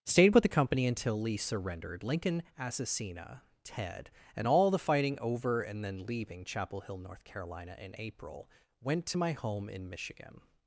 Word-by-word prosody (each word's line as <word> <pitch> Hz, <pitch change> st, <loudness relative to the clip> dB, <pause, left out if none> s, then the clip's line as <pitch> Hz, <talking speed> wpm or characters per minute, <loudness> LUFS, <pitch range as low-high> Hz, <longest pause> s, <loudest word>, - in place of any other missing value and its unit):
Stayed 190 Hz, +4 st, +9 dB
with 240 Hz, -, +11 dB
the 210 Hz, -, +3 dB
company 130 Hz, -4 st, +3 dB
until 120 Hz, -3 st, 0 dB
Lee 110 Hz, -1 st, -1 dB
surrendered, 90 Hz, -5 st, -5 dB
Lincoln 170 Hz, +3 st, -1 dB
assassina 115 Hz, -, -4 dB, 0.2 s
ted -, -, -8 dB, 0.3 s
and 110 Hz, -, -2 dB
all 195 Hz, +8 st, +7 dB
the 190 Hz, -, +3 dB
fighting 140 Hz, -3 st, +2 dB
over 120 Hz, 0 st, 0 dB
and 105 Hz, 0 st, -7 dB
then 95 Hz, -2 st, -8 dB
leaving 110 Hz, -7 st, -6 dB
Chapel 95 Hz, +1 st, -5 dB
Hill, 100 Hz, -1 st, -10 dB
North 95 Hz, +1 st, -14 dB
Carolina, 90 Hz, -2 st, -11 dB
in 95 Hz, -1 st, -13 dB
April, 110 Hz, -1 st, -11 dB, 0.3 s
went 155 Hz, +7 st, -1 dB
to 180 Hz, -, 0 dB
my 170 Hz, -1 st, +1 dB
home 105 Hz, -7 st, -5 dB
in 95 Hz, -3 st, -10 dB
Michigan. 85 Hz, -, -11 dB
110 Hz, 170 wpm, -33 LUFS, 95-140 Hz, 0.3 s, with